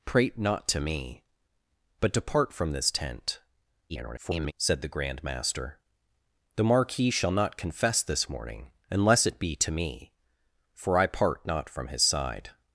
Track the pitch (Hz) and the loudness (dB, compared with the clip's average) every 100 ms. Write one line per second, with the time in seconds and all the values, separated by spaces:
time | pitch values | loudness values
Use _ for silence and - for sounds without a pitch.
0 | - 131 127 - 101 104 - 76 76 78 | 2 2 2 2 0 0 0 -2 -2 -4
1 | 64 - _ _ _ _ _ _ _ _ | -6 -12 _ _ _ _ _ _ _ _
2 | 107 - - 151 139 - 82 69 - - | 0 0 0 0 0 -2 -2 0 0 -2
3 | 73 58 - - _ _ _ _ _ 80 | -6 -6 -8 -8 _ _ _ _ _ -10
4 | - 60 - 85 76 - - 76 73 76 | -8 -10 -4 -2 -2 -2 0 0 -2 -4
5 | 69 67 73 64 - - 65 - _ _ | -4 -4 -6 -4 -4 -4 -8 -12 _ _
6 | _ _ _ _ _ - 110 123 127 - | _ _ _ _ _ 0 4 4 2 0
7 | 123 - 90 95 104 - 90 - 117 110 | 0 2 2 2 0 -2 -8 0 0 0
8 | - 76 - 65 57 55 - _ _ 101 | -2 -2 -4 -6 -10 -12 -16 _ _ 2
9 | 104 120 98 - 87 76 - 80 82 62 | 6 6 4 0 -6 -2 -2 0 -4 -6
10 | - _ _ _ _ _ _ - - 90 | -18 _ _ _ _ _ _ -6 2 4
11 | 92 - 95 - - 78 - - 64 69 | 4 2 0 0 -2 -4 -4 -10 -8 0
12 | - 73 65 50 - _ _ | 0 0 -4 -6 -14 _ _